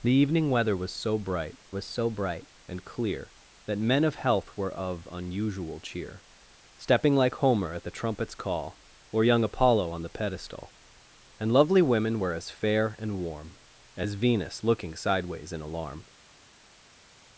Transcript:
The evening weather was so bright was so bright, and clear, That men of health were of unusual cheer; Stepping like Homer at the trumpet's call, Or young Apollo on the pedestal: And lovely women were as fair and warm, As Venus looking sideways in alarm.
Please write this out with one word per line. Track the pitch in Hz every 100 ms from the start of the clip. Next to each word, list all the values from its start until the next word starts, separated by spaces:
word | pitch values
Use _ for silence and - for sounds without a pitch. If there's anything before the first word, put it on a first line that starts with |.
The | 120
evening | 131 143 165 156
weather | 123 110
was | 95 92
so | - 113 110
bright | 95 90 78 - -
was | 98
so | - - 117
bright, | 104 95 85 - - -
and | 90
clear, | - - 113 73 - - - - -
That | 104
men | 113 135 156
of |
health | - 135 104 - -
were | 95
of | 85 92 87 85
unusual | 90 90 92 107 95 80 78
cheer; | - 90 - 101 - - - - - -
Stepping | - 120 151
like | 139 127
Homer | - 135 113 82
at | 85
the | 101
trumpet's | - 113 107 113
call, | - 98 85 73 - - - -
Or | 110
young | 117 117
Apollo | 110 - 127 113 85
on | 85
the | 82
pedestal: | - 104 92 - - - - - - - - - -
And | 110
lovely | 123 151 190
women | 156 117 110 113
were | 92
as | 85 -
fair | - 107 107 110 107
and | 107 98
warm, | 85 76 80 - - - - -
As | 104
Venus | 101 120 117 - -
looking | 110 117 87
sideways | 80 104 95 90 82 82
in | 82
alarm. | 78 80 78 76 - - - - - - - - - - - - -